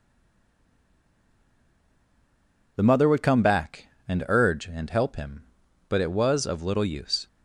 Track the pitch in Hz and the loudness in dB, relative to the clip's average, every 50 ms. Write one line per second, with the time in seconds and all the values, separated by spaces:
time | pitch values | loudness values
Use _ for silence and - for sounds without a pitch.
0 | _ _ _ _ _ _ _ _ _ _ _ _ _ _ _ _ _ _ _ _ | _ _ _ _ _ _ _ _ _ _ _ _ _ _ _ _ _ _ _ _
1 | _ _ _ _ _ _ _ _ _ _ _ _ _ _ _ _ _ _ _ _ | _ _ _ _ _ _ _ _ _ _ _ _ _ _ _ _ _ _ _ _
2 | _ _ _ _ _ _ _ _ _ _ _ _ _ _ _ - 98 117 131 131 | _ _ _ _ _ _ _ _ _ _ _ _ _ _ _ 2 4 4 6 6
3 | 147 151 151 139 - 147 135 123 98 104 101 87 80 - - - - _ _ _ | 4 4 2 2 2 2 2 4 4 4 2 2 -2 -6 -16 -20 -20 _ _ _
4 | _ - 92 90 - - 98 120 123 98 80 71 - - 85 80 80 - 101 113 | _ -4 -4 -4 -2 0 2 2 2 2 0 -2 -8 -12 -10 -10 -8 -4 -2 -2
5 | 127 - - 76 73 71 71 73 - _ _ _ _ _ _ _ _ _ 104 98 | -2 -2 -6 -10 -12 -10 -14 -18 -20 _ _ _ _ _ _ _ _ _ -2 -2
6 | 92 82 90 101 117 131 143 143 - 90 87 80 82 92 101 104 104 95 76 69 | 0 0 0 0 0 0 0 -2 -2 -4 -6 -4 -4 -2 -2 -2 -2 -2 -4 -8
7 | - - - - - _ _ _ | -6 -6 -8 -8 -8 _ _ _